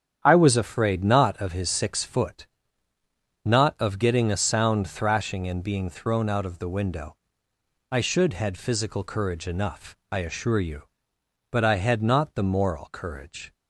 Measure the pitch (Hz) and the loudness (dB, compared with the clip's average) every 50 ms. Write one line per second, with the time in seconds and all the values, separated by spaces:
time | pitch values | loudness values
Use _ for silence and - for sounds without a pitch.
0 | _ _ _ _ _ 139 160 180 165 143 117 120 107 - - - 113 104 95 87 | _ _ _ _ _ 6 8 8 8 6 6 4 -2 -2 -2 0 2 2 2 2
1 | 95 101 117 139 135 104 - - 104 92 82 92 92 - - - 113 104 - - | 2 4 6 6 4 4 0 -4 -8 -6 -4 -4 -4 -4 -2 -2 -4 -4 -4 -6
2 | - - - 131 104 - - - - _ _ _ _ _ _ _ _ _ _ _ | -8 -4 -2 -2 -2 -2 -6 -18 -20 _ _ _ _ _ _ _ _ _ _ _
3 | _ _ _ _ _ _ _ _ _ 107 113 127 143 151 - _ 120 104 98 98 | _ _ _ _ _ _ _ _ _ 2 4 4 4 4 2 _ -4 -2 0 2
4 | 120 120 120 123 117 107 101 - - - - 110 113 113 110 104 98 82 - - | 2 2 4 4 2 2 0 0 0 0 0 2 2 2 2 0 -2 -4 -6 -4
5 | 110 104 107 104 - - - 95 90 90 90 90 90 104 101 95 95 90 - - | 0 0 0 0 -2 -4 -6 -6 -4 -4 -4 -4 -4 -4 -4 -2 -4 -6 -8 -6
6 | - 117 113 113 110 107 101 101 98 92 85 - - 87 90 101 101 95 82 73 | -4 -2 0 0 0 0 -2 -2 -4 -6 -8 -8 -8 -6 -4 -2 -2 -2 -4 -6
7 | 73 - - _ _ _ _ _ _ _ _ _ _ _ _ _ _ _ 131 127 | -10 -12 -16 _ _ _ _ _ _ _ _ _ _ _ _ _ _ _ -4 -2
8 | 110 - - 175 185 170 98 - 110 101 92 - - - 120 104 110 101 - 101 | -2 0 0 2 2 0 0 -2 -4 -4 -4 -6 -4 -4 -2 -2 -4 -4 -6 -6
9 | 95 - - 110 104 95 87 80 - 92 87 92 104 - - - - - - _ | -8 -4 -4 -4 -4 -4 -4 -6 -6 -6 -4 -2 -4 -4 -6 -10 -20 -20 -20 _
10 | _ _ 104 98 87 82 - - - 120 113 104 90 80 73 71 - _ _ _ | _ _ -4 -4 -4 -6 -8 -6 -2 0 0 0 0 -2 -6 -10 -14 _ _ _
11 | _ _ _ _ _ _ _ _ _ _ - 120 113 110 110 92 92 123 120 107 | _ _ _ _ _ _ _ _ _ _ -2 0 2 2 2 2 2 0 0 2
12 | 110 110 123 143 156 - _ 123 98 95 92 95 98 95 80 80 - - - - | 2 2 2 2 0 -2 _ -2 -2 0 0 0 0 0 -2 -6 -10 -16 -14 -10
13 | - 87 67 67 71 - - - - - _ _ _ | -10 -10 -10 -10 -14 -16 -16 -18 -18 -18 _ _ _